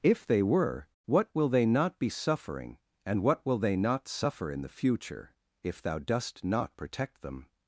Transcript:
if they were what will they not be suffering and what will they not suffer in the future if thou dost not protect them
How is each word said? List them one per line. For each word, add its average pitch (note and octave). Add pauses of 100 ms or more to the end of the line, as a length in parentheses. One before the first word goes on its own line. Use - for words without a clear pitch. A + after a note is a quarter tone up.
if A3
they G#2
were G2 (180)
what E3
will D3+
they B2
not C3+
be A#2+
suffering C2+ (260)
and G2+
what C3+
will B2+
they G2
not A2+
suffer -
in C#2
the C2+
future - (280)
if F2+
thou D#2+
dost A#2
not G2
protect -
them C2+ (200)